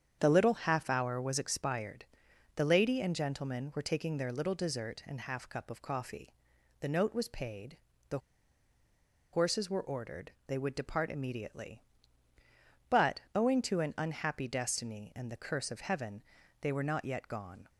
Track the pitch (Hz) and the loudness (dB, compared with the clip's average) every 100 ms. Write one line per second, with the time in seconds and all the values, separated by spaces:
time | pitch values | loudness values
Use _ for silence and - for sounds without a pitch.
0 | _ _ 151 165 226 233 - 160 - 131 | _ _ 8 8 8 4 2 2 2 0
1 | 127 123 131 135 - - 139 120 104 98 | 2 -2 0 -2 -2 -2 -2 -2 -4 -12
2 | - _ _ - _ - 147 175 233 254 | -20 _ _ -20 _ 0 6 6 6 2
3 | 185 165 143 135 135 123 143 147 - 151 | 0 0 0 -2 -4 -4 -4 -6 -2 -2
4 | 165 147 127 123 165 185 175 127 110 - | 0 -2 -2 -2 -2 0 -2 -2 -6 -8
5 | - 135 - 127 - 123 - 117 - 135 | -10 -8 -6 -6 -6 -10 -8 -12 -4 -4
6 | 123 - - _ _ _ _ _ 143 160 | -4 -12 -14 _ _ _ _ _ 0 2
7 | 214 233 - - 120 104 113 - _ _ | 2 0 -4 -4 -6 -6 -12 -16 _ _
8 | _ 139 _ _ _ _ _ _ _ _ | _ -6 _ _ _ _ _ _ _ _
9 | _ _ _ 170 175 220 185 190 - 135 | _ _ _ 2 2 2 0 -2 -2 -6
10 | 113 82 82 _ - 135 139 135 135 160 | -6 -10 -12 _ -4 -2 -2 -4 -2 -2
11 | 160 147 131 120 104 - - 110 _ _ | -2 -2 -4 -6 -8 -10 -12 -14 _ _
12 | _ _ _ - - - - _ _ 247 | _ _ _ -20 -20 -20 -20 _ _ 6
13 | 151 - - 202 240 262 - 185 151 - | 6 2 -2 2 4 4 2 2 2 0
14 | 160 147 156 147 127 127 123 - 117 107 | -2 0 -2 -2 -2 -2 -2 -2 -4 -8
15 | 104 - 120 117 - 147 - 117 - 185 | -10 -8 -8 -8 -4 -4 -4 -6 -4 -2
16 | 113 101 - - - _ 147 139 143 151 | -2 -8 -16 -20 -20 _ -2 0 0 -2
17 | 131 127 - 113 92 92 104 | -2 -6 -6 -8 -8 -16 -20